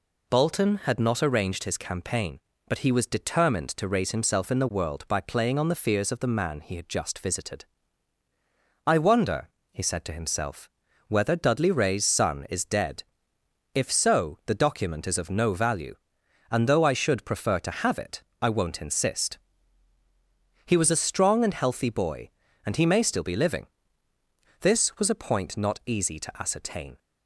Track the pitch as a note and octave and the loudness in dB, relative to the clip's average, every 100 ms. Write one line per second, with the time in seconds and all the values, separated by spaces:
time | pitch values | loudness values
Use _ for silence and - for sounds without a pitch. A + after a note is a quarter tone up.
0 | _ _ _ B2 D#3 - G3+ G#3 - A2+ | _ _ _ 2 4 2 0 0 -2 0
1 | A2+ A#2+ D3+ A#2+ F#2+ F#2+ G2+ - - F2+ | 0 2 2 2 0 -2 -6 -6 -6 -8
2 | - A#2+ F2+ C2+ _ _ _ - C3+ B2 | -4 -4 -4 -8 _ _ _ -2 2 2
3 | A2 A2 - - E3+ G2 C2+ - G2 F#2+ | 0 -4 -2 2 2 2 -4 -6 -2 0
4 | F#2+ A2 - G2 F#2+ B2+ C3 G2+ E2 C#2+ | 0 -2 0 0 0 0 0 0 -2 -4
5 | - G2+ - A#2+ A2+ C#3 D#3 E3+ - G#2 | -2 -4 0 0 0 0 0 0 0 0
6 | G2+ A#2 B2+ A2+ F2 D2+ - F2 E2 F#2+ | 0 -2 -2 0 -2 -6 -10 -10 -6 -6
7 | - - F#2+ E2+ - - - _ _ _ | -6 -6 -4 -4 -8 -16 -18 _ _ _
8 | _ _ _ _ _ _ _ _ - D#3+ | _ _ _ _ _ _ _ _ 2 4
9 | E3 A#3+ D3+ C#2+ - _ _ - - F2+ | 6 4 4 -2 -6 _ _ -6 -4 -4
10 | - D#2+ D#2+ - D2 - - _ _ _ | -6 -8 -6 -4 -6 -10 -20 _ _ _
11 | _ G#2 G#2 E3+ C3+ A2+ F3 D#3 G2 G2+ | _ 0 2 2 2 2 2 2 2 2
12 | - - G2 C#2+ - F2+ - G#2 E2 - | 0 2 2 0 -6 -6 0 0 0 -6
13 | - _ _ _ _ _ _ C#3 B2+ - | -18 _ _ _ _ _ _ -4 0 0
14 | A3+ F3+ D#2+ D2 - G#2+ D3 - F#2 D#2 | 4 2 0 -8 -4 0 0 0 -4 -4
15 | F#2 F2+ E2+ F#2+ A#2 F2+ A#2 G2+ C2+ G1+ | -4 -4 -2 0 0 0 -2 -2 -8 -14
16 | _ _ _ _ _ A2+ A#2 D3+ D#3 C3 | _ _ _ _ _ 2 4 4 4 2
17 | - B2 - G#2 - F#2 - - A#3+ - | 0 0 -2 -4 0 0 -2 -2 -2 -2
18 | - - _ _ A#2+ A2 F2 - D2+ - | -8 -16 _ _ 0 0 -2 -4 -6 -2
19 | G#2 - - - _ _ _ _ _ _ | -2 -2 -6 -8 _ _ _ _ _ _
20 | _ _ _ _ _ _ - F3 D#3+ D#3+ | _ _ _ _ _ _ 0 4 4 2
21 | - - F#3+ A3+ A3+ E3 B2+ - B2 A2 | -2 4 4 6 2 2 -2 0 -2 0
22 | E2+ C2 A#1 _ _ _ - G2+ E3 G#3 | -2 -4 -12 _ _ _ -4 2 4 4
23 | A3+ - E2 F2+ E3 - - _ _ _ | 2 -2 -4 0 0 -2 -10 _ _ _
24 | _ _ _ _ _ _ F3+ A3 - - | _ _ _ _ _ _ 2 2 0 -2
25 | G3+ A3 - G#2+ F#2 - G#2 - - A2 | -2 -2 0 -2 -2 -2 -2 -2 -4 -2
26 | F#2 D#2 - - - - - - C#2+ C2 | -2 -4 -10 -8 -8 -6 -8 -10 -12 -16
27 | _ _ | _ _